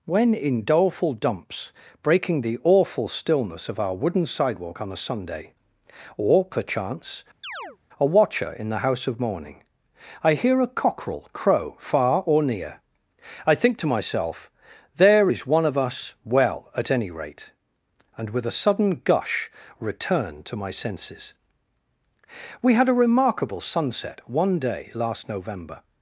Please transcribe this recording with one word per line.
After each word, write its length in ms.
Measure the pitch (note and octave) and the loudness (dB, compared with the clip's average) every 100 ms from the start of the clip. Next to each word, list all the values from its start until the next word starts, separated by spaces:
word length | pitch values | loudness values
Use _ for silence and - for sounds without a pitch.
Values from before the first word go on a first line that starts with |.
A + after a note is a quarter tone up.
When, 280 | - F#3 A#3+ | 0 2 2
in 300 | G#3 D3 A#2+ | 2 0 -2
doleful 500 | G#2 D#3 F#3 - E3 | 2 4 4 0 -2
dumps, 580 | A#2+ C3+ F#2+ - - - _ - _ | 0 -2 -2 -10 -16 -16 _ -20 _
breaking 400 | D3 F3+ F#3 D#3+ | 2 2 2 0
the 160 | A#2 A#2 | 0 0
awful 440 | E3 F#3+ F3 - G#2+ | 4 4 4 -2 -4
stillness 640 | - - D3+ G#2 E2 - | -4 0 0 0 -6 -8
of 100 | G#2+ | -4
our 160 | G2+ | -4
wooden 300 | F#2 D3+ F3+ | 0 0 0
sidewalk 560 | D#3+ - C3+ G#2+ E2+ - | -2 0 -2 -2 -10 -8
on 100 | G2+ | -8
a 60 | F#2+ | -8
Sunday, 560 | - A#2 F2+ D#2+ - _ _ _ _ - - - | -6 -6 -6 -10 -12 _ _ _ _ -20 -16 -2
or, 260 | G#2+ F3 | 4 4
perchance, 800 | F#3 A#2+ - A2 G2 D#3 - - _ _ - E5 G#4+ A#4+ _ _ | 4 -4 -4 -6 -4 -8 -10 -18 _ _ -14 -12 -14 -18 _ _
a 60 | C#3+ | 4
watcher 460 | F#3 G#3 - D#2+ | 4 4 0 -6
in 160 | D#2+ G#2+ | -6 -4
the 120 | A2 | -2
house 280 | C3 B2+ - | 0 0 -4
of 140 | A#2 | -4
mourning, 420 | A#2+ F#2 D2 - _ _ _ _ - - | -4 -4 -10 -18 _ _ _ _ -20 0
I 120 | D#3+ | 2
hear 260 | D3+ B3+ C4 | 4 2 2
a 80 | B3+ | 0
cockerel 600 | - A#3+ - - D2+ - | 0 -2 -2 -8 -8 -10
crow 440 | - G3+ C3+ D#2 - | 0 2 2 0 -12
far 440 | - D3 B2+ D#3+ F3+ | -2 2 4 2 2
or 180 | D#3 | 2
near, 380 | D3 G#2 D2+ - _ _ _ _ - - - | 2 -2 -6 -14 _ _ _ _ -20 -4 0
I 100 | D3+ | 4
think 220 | B3 A#3 | 2 2
to 80 | D#3 | -2
myself, 640 | A2+ - G#2+ E2 - - _ _ - _ - | -2 -2 -4 -4 -8 -18 _ _ -20 _ 4
"There 340 | G3 G#3+ G3 | 6 8 4
is 180 | A2+ B2+ | 0 0
one 200 | D#3+ D#3+ | 2 2
of 120 | C#3 | 0
us 380 | B2+ - - _ | -2 -6 -14 _
well, 480 | G#2+ C3 A#2+ D2+ - - | 0 4 4 0 -6 -6
at 140 | A#2 | 0
any 220 | B2+ G2 | -2 -2
rate," 400 | D#2+ D2+ - - _ _ _ _ _ _ - | -8 -10 -12 -20 _ _ _ _ _ _ -10
and 160 | G#2+ | -6
with 140 | A#2 A2+ | -4 -4
a 160 | - | 0
sudden 400 | G#3 G3+ G3+ D#3 | 2 2 0 0
gush 480 | - E3 - - - - - - | 2 2 2 -8 -8 -16 -20 -8
return 600 | A2 - - F3 F#2+ D2 | -8 -6 -2 -2 -2 -8
to 120 | - G#2+ | -12 -8
my 160 | G2 | -8
senses. 640 | F2+ A#2 F#2+ - - - _ _ _ _ _ _ _ _ _ _ - - - | -6 -8 -8 -10 -12 -16 _ _ _ _ _ _ _ _ _ _ -20 -20 -2
We 100 | B3+ | 4
had 160 | A#3 C4 | 4 4
a 140 | B3 | 4
remarkable 580 | A#3+ A#3+ C4 - B2+ F#2 | 4 4 2 0 -4 -4
sunset 680 | - F3 C#3+ - - - - | -4 -2 -2 -4 -10 -12 -6
one 300 | C3 G3 F3 | -2 0 0
day 320 | B2+ E2+ - A#2 | -2 -4 -8 -6
last 340 | A#2 G#2+ - | -4 -4 -8
November. 540 | G#2 F#2 F#2+ D#2+ D2+ _ _ | -8 -8 -10 -12 -16 _ _